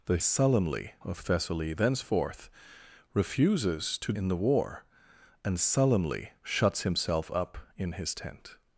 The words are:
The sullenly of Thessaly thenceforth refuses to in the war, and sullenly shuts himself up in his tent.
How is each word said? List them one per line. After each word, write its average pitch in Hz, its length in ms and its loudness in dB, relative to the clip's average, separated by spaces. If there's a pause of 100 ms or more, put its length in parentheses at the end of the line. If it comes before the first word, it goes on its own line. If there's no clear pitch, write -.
The 92 160 2
sullenly 95 720 2 (100)
of 90 140 -6
Thessaly 82 540 -2
thenceforth 98 760 -2 (640)
refuses 107 840 2
to - 140 -4
in 98 160 -2
the 92 80 2
war, 117 480 0 (600)
and 92 160 0
sullenly 92 720 2 (100)
shuts - 400 0
himself 85 500 0
up - 260 -4 (180)
in 87 180 -4
his 85 200 -6
tent. - 480 -12 (180)